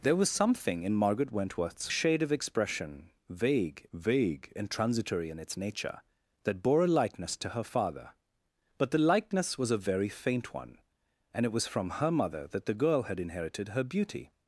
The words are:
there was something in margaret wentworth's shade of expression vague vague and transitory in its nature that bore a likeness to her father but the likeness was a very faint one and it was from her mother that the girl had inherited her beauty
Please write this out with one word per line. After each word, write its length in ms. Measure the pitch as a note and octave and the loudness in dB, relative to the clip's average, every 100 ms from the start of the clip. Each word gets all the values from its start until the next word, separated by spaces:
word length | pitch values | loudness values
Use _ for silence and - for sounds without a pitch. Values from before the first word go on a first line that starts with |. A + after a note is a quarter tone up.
there 140 | C3 | 4
was 160 | F3 G3 | 4 4
something 500 | - G#3+ B3 - F2 | 4 2 2 0 -2
in 140 | F#2 | 0
margaret 360 | G#2+ G2+ G#2 C#3+ | 4 4 4 0
wentworth's 560 | G#2 G2 - E2+ - - | -2 -2 -2 -4 -4 -4
shade 340 | - E3 D#3+ | 0 2 2
of 100 | D#3 | 2
expression 800 | D3 - - G#2 - D2+ C#2+ D#2 _ - | 0 0 0 0 -2 -8 -10 -18 _ -14
vague 560 | F2+ A#2 C#3 E2+ C#2+ - | -2 2 2 2 -4 -14
vague 600 | F2 F#2 C3+ G2+ C#2+ - - | -4 0 2 2 0 -8 -8
and 140 | G2+ | -6
transitory 600 | - A2+ A#2 - F#2 E2 | -2 0 0 0 -4 -4
in 80 | D#2+ | -8
its 200 | D#2 - | -10 -6
nature 420 | G2+ - - - _ _ _ _ | -6 -6 -8 -10 _ _ _ _
that 180 | - F#2+ | -4 0
bore 200 | B2+ D3+ | 4 4
a 60 | F3 | 4
likeness 480 | D#3+ A2 - E2+ - | 4 2 -2 -8 -6
to 120 | F#2 | -6
her 140 | A#2 | -6
father 480 | A2 B2 F#2+ C#2 - _ _ _ _ _ _ _ | -2 0 0 -4 -16 _ _ _ _ _ _ _
but 120 | C3+ | 2
the 80 | D#3 | 4
likeness 600 | D#3 G3+ A3 F#3+ F3 - | 6 4 2 -2 -2 -2
was 120 | A#2+ | 0
a 220 | A2 F#2+ | 2 2
very 160 | F#2+ G2+ | 0 0
faint 460 | - C3+ B2 - | -2 -2 -2 -4
one 240 | C2+ B1 - _ _ _ _ _ | -10 -12 -20 _ _ _ _ _
and 100 | - | -2
it 80 | A#2 | 0
was 160 | A2+ - | 0 -2
from 320 | A#2+ F#2+ - | -2 -4 -2
her 100 | D#3 | 0
mother 380 | E3 F#2 D#2 C#2+ | 0 0 -4 -6
that 120 | G2+ | -4
the 100 | - | -4
girl 280 | G#2+ D3+ D3 | 0 2 2
had 180 | G#2+ F#2 | 0 -6
inherited 560 | F2 F2 E2 - G2+ A#2 | -4 -6 -6 -6 -6 -4
her 80 | |
beauty 480 | B2+ G#2 G#2 B2 B2 _ | -2 -2 -4 -6 -12 _